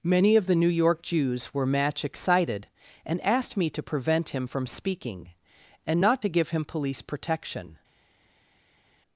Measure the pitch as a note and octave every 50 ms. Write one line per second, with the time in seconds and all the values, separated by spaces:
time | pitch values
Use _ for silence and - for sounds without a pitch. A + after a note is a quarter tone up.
0 | - E3+ F3+ F3+ F#3+ G#3+ A3 A3 F#3 F#3 F3+ E3 E3+ F3 F3 E3 E3 E3 E3 D#3+
1 | - - E3+ D#3+ C#3 B2+ B2 B2 - - - C#3 C3 C3 C#3 C#3 C#3+ D3 C#3+ -
2 | - C3+ - - - - F3+ F#3 F3+ C3+ G#2+ G2+ A2 _ _ _ _ - - -
3 | _ - E3 F3+ - G3 A3+ C4 B3 - - G3+ F3 D#3 - - C#3 - D#3 C#3
4 | B2 D#3+ D#3+ E3 D#3+ - - C3+ B2+ B2 - C#3 C3 B2 - - _ G3 F#3+ F3+
5 | - B2+ G2 F#2 E2+ F2+ F2+ _ _ _ _ _ - - - _ _ - D#3+ E3+
6 | F#3+ G#3+ B3+ - - G3 D3+ E3+ D#3+ - E3 D#3+ D3+ - - D#3+ C#3+ C#3 C3+ -
7 | - - - C3 - - D#3+ - - - - A2 F2 D2 D#2 - _ _ _ _
8 | _ _ _ _ _ _ _ _ _ _ _ _ _ _ _ _ _ _ _ _
9 | _ _ _